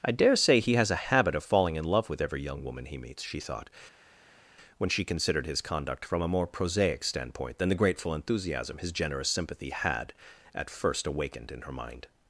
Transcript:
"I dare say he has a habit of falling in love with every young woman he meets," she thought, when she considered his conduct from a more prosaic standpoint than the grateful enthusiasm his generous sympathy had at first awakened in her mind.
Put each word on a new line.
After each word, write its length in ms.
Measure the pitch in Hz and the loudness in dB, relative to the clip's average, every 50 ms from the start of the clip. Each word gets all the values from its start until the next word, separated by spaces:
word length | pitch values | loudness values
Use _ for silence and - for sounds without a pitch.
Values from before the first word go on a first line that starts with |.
| - | 0
"I 80 | 123 | -2
dare 240 | 120 135 185 254 269 | 2 6 6 6 6
say 240 | - - - 139 117 | 6 6 6 6 6
he 140 | 107 120 120 | 6 4 4
has 160 | 120 110 101 | 4 4 4
a 220 | 92 - - - | 2 0 2 4
habit 240 | 131 143 139 85 78 | 4 4 4 4 2
of 80 | 76 - | 0 0
falling 320 | - 107 98 92 85 80 | 4 4 6 6 4 0
in 100 | 78 78 | 0 0
love 240 | 80 92 110 110 - | 2 2 2 2 0
with 120 | 78 71 | -2 -2
every 200 | - - 73 69 | -2 -2 -2 -4
young 220 | 69 69 69 71 67 | -4 -6 -6 -6 -6
woman 220 | 65 62 64 64 | -8 -8 -8 -10
he 120 | 71 71 | -10 -10
meets," 240 | 65 60 60 65 - | -10 -10 -10 -10 -10
she 180 | - - - - | -10 -8 -8 -8
thought, 300 | - - 65 53 - - - - - - - - - - - - - - - - - - - - - - _ _ | -6 -6 -8 -8 -8 -14 -20 -20 -20 -20 -20 -20 -20 -20 -20 -20 -20 -20 -20 -20 -20 -20 -20 -20 -20 -20 _ _
when 100 | 101 90 | 0 0
she 160 | - - 92 | 0 0 0
considered 400 | - 87 80 - - 78 76 67 | -2 -2 -2 0 0 0 0 -2
his 160 | - 71 - | -2 -6 -6
conduct 440 | - - 85 76 71 65 65 - - | -4 -2 -4 -2 -2 -4 -6 -6 -4
from 180 | - 92 85 | -2 -2 0
a 60 | 85 82 | 0 2
more 180 | 90 92 87 | 2 2 0
prosaic 560 | - - - 95 87 87 101 98 87 69 - | 0 -2 -2 -2 0 2 4 4 2 2 -2
standpoint 560 | - - - 73 64 62 - - - 60 - - | -4 -4 -4 -4 -6 -6 -6 -8 -8 -8 -2 0
than 120 | 92 92 | 2 2
the 100 | 92 87 | 4 4
grateful 340 | 107 95 87 - - 85 80 | 4 4 4 2 -2 -2 -2
enthusiasm 640 | 76 - - 117 104 90 85 73 64 62 65 - 78 | -2 0 0 -2 0 0 -2 -2 -2 -4 -6 -8 -6
his 140 | - 87 | -6 -6
generous 360 | 82 - 85 78 69 67 69 - | -2 -2 -2 -2 -2 -2 -2 -2
sympathy 420 | - 92 85 - 82 - - 69 | 0 -2 -2 -4 -6 -8 -8 -8
had 420 | - - - 90 67 57 - - - - - - - - - - - | -6 -2 0 0 0 -2 -4 -10 -14 -20 -20 -20 -20 -20 -20 -10 -8
at 160 | - 73 - | -8 -8 -8
first 380 | - - - 87 - - - 78 | -8 -2 0 0 0 0 -4 -4
awakened 420 | 71 73 71 71 - 62 57 55 | -2 -2 -4 -4 -6 -12 -12 -12
in 120 | 65 60 | -12 -12
her 100 | - - | -10 -10
mind. 340 | 65 64 60 60 58 60 - - _ _ _ | -8 -8 -8 -10 -12 -16 -18 -20 _ _ _